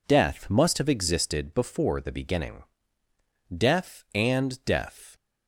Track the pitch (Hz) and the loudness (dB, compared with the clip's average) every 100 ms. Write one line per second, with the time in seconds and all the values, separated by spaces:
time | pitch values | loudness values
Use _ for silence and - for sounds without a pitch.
0 | - 139 80 - - 101 170 - 143 123 | 4 4 4 -2 -2 2 2 2 0 0
1 | 85 85 - 76 71 123 123 - 135 71 | 0 0 0 -4 -2 -4 -4 -2 -2 -2
2 | 69 65 67 87 - - - _ _ _ | -4 -8 -4 -4 -4 -10 -20 _ _ _
3 | _ _ _ _ _ 87 117 175 - - | _ _ _ _ _ 0 2 2 -2 -20
4 | _ 101 117 131 135 131 - 80 53 - | _ -2 0 0 -2 -4 -2 -2 -2 -16
5 | - - _ _ | -20 -20 _ _